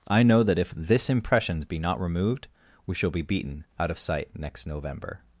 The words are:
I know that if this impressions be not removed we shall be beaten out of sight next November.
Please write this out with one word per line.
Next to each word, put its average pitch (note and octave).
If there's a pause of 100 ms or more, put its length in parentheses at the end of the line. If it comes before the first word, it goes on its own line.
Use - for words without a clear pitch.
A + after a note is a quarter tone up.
I G#2+
know A#2
that F#2+
if F2+
this F#2
impressions A2+
be E2
not E2+
removed F#2 (380)
we F#2
shall F2+
be E2+
beaten D2+ (140)
out E2+
of F2
sight D2+
next -
November. D2 (200)